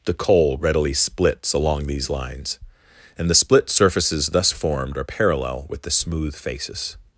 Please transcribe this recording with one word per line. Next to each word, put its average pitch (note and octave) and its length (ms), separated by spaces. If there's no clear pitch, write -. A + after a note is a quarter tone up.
The F2+ 100
coal D#2 420
readily D2+ 380
splits - 580
along D2 320
these C#2+ 240
lines, C2+ 480
and E2+ 100
the E2 60
split - 340
surfaces E2+ 600
thus F2+ 220
formed C#2 460
are C2+ 60
parallel C2+ 680
with - 140
the - 80
smooth D#2 460
faces. - 640